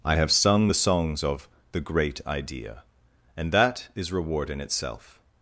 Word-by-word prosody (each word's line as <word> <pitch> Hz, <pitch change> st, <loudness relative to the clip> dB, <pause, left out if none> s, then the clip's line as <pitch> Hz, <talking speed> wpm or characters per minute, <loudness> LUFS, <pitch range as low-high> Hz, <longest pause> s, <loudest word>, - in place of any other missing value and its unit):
I 80 Hz, 0 st, +2 dB
have 80 Hz, -1 st, +2 dB
sung 105 Hz, +1 st, +6 dB
the 100 Hz, -, +2 dB
songs 85 Hz, -6 st, +1 dB
of 70 Hz, 0 st, -4 dB, 0.2 s
the -, -, -3 dB
Great 75 Hz, -2 st, -2 dB
Idea -, -, -8 dB, 0.5 s
and 80 Hz, 0 st, -6 dB
that 125 Hz, 0 st, +3 dB
is 95 Hz, -3 st, -6 dB
reward 80 Hz, -5 st, -3 dB
in 70 Hz, -1 st, -7 dB
itself. 65 Hz, -3 st, -6 dB
80 Hz, 165 wpm, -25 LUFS, 75-95 Hz, 0.5 s, sung